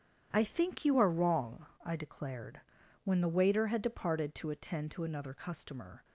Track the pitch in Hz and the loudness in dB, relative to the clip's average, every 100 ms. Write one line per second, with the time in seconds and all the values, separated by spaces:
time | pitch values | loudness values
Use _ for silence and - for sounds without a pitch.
0 | _ _ _ 208 226 - 359 - 294 262 | _ _ _ 0 0 0 0 2 2 6
1 | 196 165 175 160 117 - 151 _ - 165 | 4 4 4 2 0 -10 -16 _ -6 -6
2 | 156 - 139 127 110 - _ _ - _ | -6 -8 -8 -8 -10 -14 _ _ -20 _
3 | - 180 175 170 190 202 220 220 233 - | 0 2 2 4 4 4 2 0 -2 -2
4 | 175 160 151 - 156 147 - 160 151 - | -2 0 -2 -4 -6 -6 -4 -4 -4 -4
5 | 165 151 135 131 - 165 - 131 92 113 | -4 -4 -6 -8 -8 -8 -8 -10 -10 -16
6 | _ | _